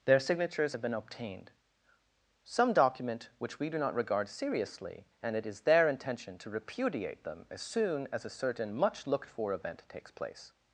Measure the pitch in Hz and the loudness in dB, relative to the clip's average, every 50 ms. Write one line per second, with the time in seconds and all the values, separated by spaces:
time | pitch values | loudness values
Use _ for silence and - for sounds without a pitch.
0 | _ - 135 135 135 - 180 170 175 165 - - 151 143 - 117 120 120 117 110 | _ 8 6 6 8 2 2 2 2 0 2 0 0 0 0 -2 -2 -2 -2 -2
1 | 107 - - - 120 104 95 - - - _ _ _ _ _ _ _ _ _ _ | -4 -8 -10 -10 -8 -8 -10 -12 -14 -20 _ _ _ _ _ _ _ _ _ _
2 | _ _ _ _ _ _ _ _ _ - - - 240 254 208 170 139 131 131 - | _ _ _ _ _ _ _ _ _ -4 2 2 4 6 8 6 6 6 4 0
3 | 127 123 113 120 - - _ _ 120 120 - - 143 156 160 156 143 117 80 120 | -4 -4 -4 -6 -8 -16 _ _ -6 -6 -4 -4 -6 -4 -2 -2 -2 0 0 -2
4 | 110 - 101 101 202 - - - 277 285 262 131 101 - - - 95 87 87 82 | 0 2 0 0 0 -2 -6 -6 -4 -2 0 -2 -2 -4 -6 -10 -10 -10 -10 -12
5 | - _ _ _ - 117 110 110 110 110 101 - _ 151 156 170 165 156 135 - | -18 _ _ _ -6 -2 -2 -2 -4 -4 -10 -2 _ 6 8 8 8 6 2 0
6 | - 139 123 - - - 90 90 - 110 104 110 - - - - 262 254 165 117 | -4 -6 -6 -6 -8 -14 -14 -12 -10 -6 -6 -6 -6 -6 -6 -2 -2 0 0 -2
7 | 95 78 - _ - 80 80 85 101 _ - 98 - - - 226 220 190 160 139 | -4 -4 -6 _ -8 -10 -10 -10 -12 _ -12 -12 -12 -4 0 0 2 2 0 -2
8 | 139 - - 110 - 110 - - - 131 117 - 113 104 104 123 185 220 214 - | -4 -4 -6 -6 -6 -8 -8 -2 -2 -2 0 -2 -4 -4 0 2 2 2 0 -2
9 | - 139 139 135 - - - - 110 101 95 87 - 87 80 - _ _ - - | 0 0 0 0 0 -8 -6 -4 -2 -2 -2 -2 -4 -8 -8 -10 _ _ -14 -14
10 | _ - _ - - 55 - - - - _ _ _ _ | _ -14 _ -8 -8 -8 -8 -14 -20 -20 _ _ _ _